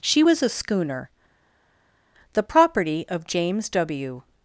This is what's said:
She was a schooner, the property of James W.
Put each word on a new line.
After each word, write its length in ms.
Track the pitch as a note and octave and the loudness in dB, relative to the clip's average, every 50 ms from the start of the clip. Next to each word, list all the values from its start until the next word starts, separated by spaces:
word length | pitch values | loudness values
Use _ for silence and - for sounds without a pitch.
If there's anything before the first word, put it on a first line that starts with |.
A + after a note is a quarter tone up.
| - | -2
She 200 | - - D4+ | 2 2 4
was 200 | D#4 E4+ E4 - | 6 4 4 4
a 80 | C4+ A3 | 0 -2
schooner, 640 | - - - - G#3+ F#3+ E3+ C#3+ C3+ B2+ B2+ - _ _ _ _ _ _ _ _ _ _ _ _ _ _ _ _ _ _ _ _ _ _ _ _ | -2 -6 -6 -2 -2 -2 -2 -2 -6 -8 -10 -14 _ _ _ _ _ _ _ _ _ _ _ _ _ _ _ _ _ _ _ _ _ _ _ _
the 120 | _ G#3+ | _ -4
property 640 | G#3 - - D#4+ E4 E4 - G#3+ F3+ D#3 D#3 D#3+ - - | -4 2 4 4 4 6 2 -2 -2 -2 -4 -4 -4 -6
of 160 | F#3 E3+ D#3+ | -8 -8 -6
James 440 | - - F3 E3+ F3 F#3+ A3 G#3 - | -4 -2 -2 -2 -2 -2 -4 -6 -2
W. 520 | - F#3 E3+ D#3+ D3+ C#3 C3+ C3 B2+ B2 _ _ _ _ | -2 -2 -2 -2 -4 -6 -6 -8 -10 -12 _ _ _ _